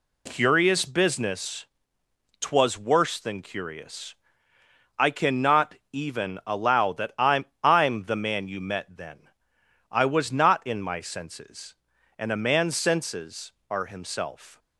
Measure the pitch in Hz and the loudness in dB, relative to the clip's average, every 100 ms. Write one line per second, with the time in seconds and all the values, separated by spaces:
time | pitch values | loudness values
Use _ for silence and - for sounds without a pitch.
0 | _ _ - - 123 160 180 180 143 139 | _ _ -14 2 4 6 4 2 -2 2
1 | 185 131 110 92 - - - _ _ _ | 2 0 -4 -4 -8 -12 -16 _ _ _
2 | _ _ _ _ - 143 127 104 107 156 | _ _ _ _ 0 4 2 0 2 2
3 | 165 - 117 101 - 101 87 78 - - | 2 -4 -6 -8 -8 -10 -8 -10 -14 -14
4 | - - _ _ _ _ _ _ _ - | -16 -18 _ _ _ _ _ _ _ 0
5 | 143 - 147 127 135 151 151 - _ 135 | 0 2 0 2 4 4 2 -6 _ -8
6 | 147 120 98 95 - 104 117 123 101 92 | -6 -4 -6 -6 -6 -2 2 4 2 0
7 | 107 - 131 139 135 _ 143 170 143 117 | -6 2 2 2 -2 _ 4 6 4 0
8 | 95 107 107 104 95 95 95 101 - 87 | -4 -4 -2 -4 -4 -8 -4 -4 -6 -16
9 | 82 76 _ _ _ _ _ _ _ 117 | -16 -16 _ _ _ _ _ _ _ 0
10 | 135 156 123 131 160 185 127 110 95 87 | 2 2 0 4 4 4 -2 -6 -4 -6
11 | - 95 85 - - - - _ _ _ | -8 -12 -12 -16 -18 -18 -20 _ _ _
12 | _ - 110 107 113 151 170 - 175 165 | _ -8 -4 -2 2 2 2 0 0 0
13 | - 90 80 - - _ _ 98 92 98 | -2 -10 -10 -16 -18 _ _ -6 -6 -10
14 | 87 - 78 - - - _ | -10 -6 -8 -10 -20 -20 _